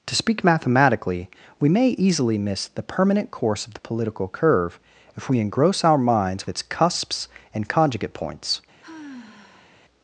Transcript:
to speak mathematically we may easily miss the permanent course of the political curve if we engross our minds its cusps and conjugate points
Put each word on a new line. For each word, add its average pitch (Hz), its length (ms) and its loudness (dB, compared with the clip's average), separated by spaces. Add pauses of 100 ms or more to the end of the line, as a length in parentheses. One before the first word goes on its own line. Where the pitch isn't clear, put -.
to - 80 -8
speak - 280 -2
mathematically 123 840 4 (300)
we 147 100 4
may 240 200 4
easily 151 480 2
miss 101 300 -4
the - 160 -10
permanent - 480 0
course - 360 -4
of 107 80 -20
the - 60 -16
political 110 480 -6
curve 95 520 0 (360)
if - 120 -12
we 131 120 2
engross 127 440 0
our 156 140 4
minds 107 500 0
its - 140 -8
cusps - 680 -4 (240)
and 107 160 -6
conjugate 127 440 0
points - 480 -8 (1400)